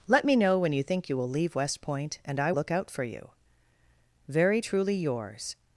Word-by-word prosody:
Let 265 +5 +6
me 280 -1 +6
know 190 -5 +5
when 170 -4 +1
you 140 0 +1
think 185 +3 -3
you 135 - -1
will 125 -1 -2
leave 155 +5 -1
West 135 +1 -1
Point, 145 0 -5
and 140 -1 -4
I 150 +5 +2
look 150 0 -2
out 185 +3 -1
for 135 - -4
you. 115 - -10 1.0
Very 180 +9 +4
truly 200 -3 0
yours 120 - -4
155 Hz, 210 wpm, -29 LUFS, 140-190 Hz, 1.0 s, Let